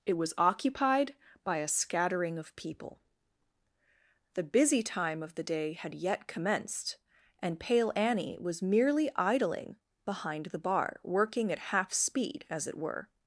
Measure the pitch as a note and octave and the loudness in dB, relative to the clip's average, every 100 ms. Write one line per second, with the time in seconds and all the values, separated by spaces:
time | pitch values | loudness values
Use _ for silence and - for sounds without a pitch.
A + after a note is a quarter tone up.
0 | - E3+ D#3+ - F3 G3+ C4+ C4+ C4+ C4+ | 0 0 0 4 2 4 -2 2 2 4
1 | C#4 - - - - D#3+ D3+ - - F3 | 2 -4 -20 -10 -4 -2 0 0 0 2
2 | F3+ F#3 E3+ E3 D#3 - D#3+ - - - | 2 0 -2 -4 -10 -10 -10 -10 -12 -16
3 | _ _ _ _ _ _ _ _ _ _ | _ _ _ _ _ _ _ _ _ _
4 | _ _ _ - D#3 A#3+ D4 C4+ A3 G3 | _ _ _ -6 2 4 6 4 0 -2
5 | E3+ D#3+ D#3 E3 E3 D#3+ D#3 D#3+ D#3 D3+ | -2 -2 -6 -8 -4 -2 -2 -6 -10 -4
6 | F3+ - - - F3+ G3+ - - - - | -2 -2 -4 -4 0 0 -2 -8 -8 -10
7 | _ _ _ _ F#3 E3 - A#3+ A3+ - | _ _ _ _ -4 -4 2 2 2 2
8 | A3 A3+ - - F3 E3+ F#3 G#3+ C4+ D4 | 2 0 -2 -6 -6 -2 4 6 6 4
9 | D#4 - F#3 B3+ G3 - - - _ _ | 2 2 2 2 2 -2 -8 -16 _ _
10 | - G3 E3+ D3+ D#3+ E3 F3+ F#3+ - - | -8 -6 -4 -6 -6 -4 2 2 2 -4
11 | - F#3 G#3+ A#3+ A3 D3+ - G3 F#3+ - | -2 2 2 2 0 -2 0 0 0 -2
12 | - C4+ A3+ - - D#3+ - - D#3 - | 0 0 -2 -6 -6 -6 -4 -4 -4 -4
13 | - _ | -8 _